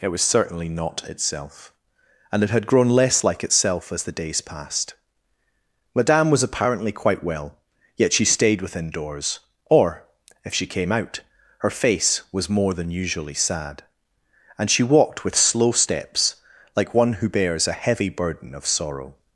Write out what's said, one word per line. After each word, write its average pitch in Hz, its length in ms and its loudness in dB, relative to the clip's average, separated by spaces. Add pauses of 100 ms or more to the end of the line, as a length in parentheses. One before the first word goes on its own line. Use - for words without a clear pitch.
It 98 80 -2
was 85 140 -2
certainly 85 440 0
not 82 400 -8
itself, - 640 -8 (600)
and 104 120 2
it 104 60 0
had 110 160 0
grown 127 240 6
less 127 340 4
like 90 200 0
itself - 480 0
as 90 120 -6
the - 80 -8
days 80 300 -6
passed. - 540 -8 (960)
Madame 156 380 4
was 139 100 4
apparently 113 500 -2
quite 98 320 0
well, 76 320 -6 (400)
yet 98 160 2
she 113 140 2
stayed 107 360 2
within 85 280 -8
doors, 76 500 -8 (260)
or, 101 380 4 (400)
if - 100 -10
she - 120 -2
came 90 260 -2
out, 110 300 -4 (380)
her 104 100 0
face - 640 0
was 90 180 -2
more 98 240 2
than 85 160 -6
usually 85 460 -6
sad, 73 480 -4 (760)
and 104 140 -2
she - 120 2
walked 135 400 4
with - 120 -4
slow 117 360 4
steps, - 680 -2 (380)
like 104 200 -2
one 120 180 4
who 104 160 -2
bears 87 380 0
a 85 60 -4
heavy 107 360 0
burden 80 460 -6
of 71 100 -14
sorrow. 69 500 -6 (200)